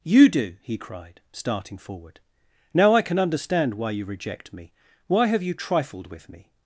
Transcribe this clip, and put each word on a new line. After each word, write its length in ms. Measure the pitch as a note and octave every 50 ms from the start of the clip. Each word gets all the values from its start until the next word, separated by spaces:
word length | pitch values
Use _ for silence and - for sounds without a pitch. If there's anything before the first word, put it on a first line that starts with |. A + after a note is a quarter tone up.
| _
"You 260 | D#3+ G3 C4 C#4+ B3+
do," 260 | F3 D3 A2 F#2 F2 - _
he 160 | - A2 G#2+
cried, 420 | - - F#2+ F2+ F2 E2+ - - _ _
starting 460 | - - - B2 A2+ G2 F#2+ - G#2
forward." 420 | F#2 - - G2+ F2 E2 D#2+ _ - _ _ _ _ _ _ _ _ _ _ -
Now 220 | E3 G3 G#3+ A3+
I 80 | A#3 -
can 160 | - E3+ F#3+
understand 560 | F#3+ F3 D#3 D3 - - F3+ E3+ D#3 B2+ G#2
why 160 | G#2 A2+ A2
you 120 | G#2+ G#2 G2+
reject 480 | F#2+ G2+ F#2+ - A2 - - - -
me. 220 | - F2 E2+ - _ _ _ _ _ _ _
Why 220 | _ F3 G#3+ A#3+
have 160 | G#3+ A3+ G#3 F3+
you 100 | F3+ E3+
trifled 540 | - - - F#3 D#3+ C#3 - - F#2 F2+
with 200 | E2 E2+ E2 -
me." 220 | - - F2 - _ _ _ _